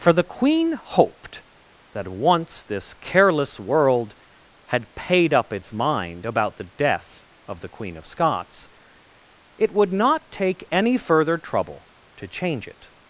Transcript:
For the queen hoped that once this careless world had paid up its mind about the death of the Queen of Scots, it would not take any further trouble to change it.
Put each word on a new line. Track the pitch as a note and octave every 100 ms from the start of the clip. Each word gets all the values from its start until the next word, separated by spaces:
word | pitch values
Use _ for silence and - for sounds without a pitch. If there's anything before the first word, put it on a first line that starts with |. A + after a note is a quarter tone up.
For | F3
the | E3+ F3
queen | - C4+ D#4+ E4
hoped | D#4 - - - - - - _ _ _ _ _
that | G#2+ F#2
once | F#2 D3 E3+ E3 -
this | - G2+ -
careless | - - F3+ G3 D#3 C#3 -
world | G2 D3+ C#3 B2 A2 - - - _ _ -
had | B2 A2+
paid | - - F3+ E3+
up | C#3 -
its | G2+ -
mind | G#2+ C3+ C3 F2 F2
about | A2 A2+ G#2 -
the |
death | F#2 - C#3+ F2+ - - _ _ -
of | F#2
the | F2+
Queen | - G2+ E2
of | -
Scots, | - E3 G2 F2 - - - - - _ _ _ _ _ -
it | G#3+
would | F#3 G3+
not | F#3+ A#3+ D#4 -
take | - F#3+ F3+ -
any | F3 A3+ B3+
further | - D#3+ D#3 E3
trouble | - G#2+ D#2+ C#2+ - _ _ -
to | G2
change | - F3+ C3 -
it. | - - _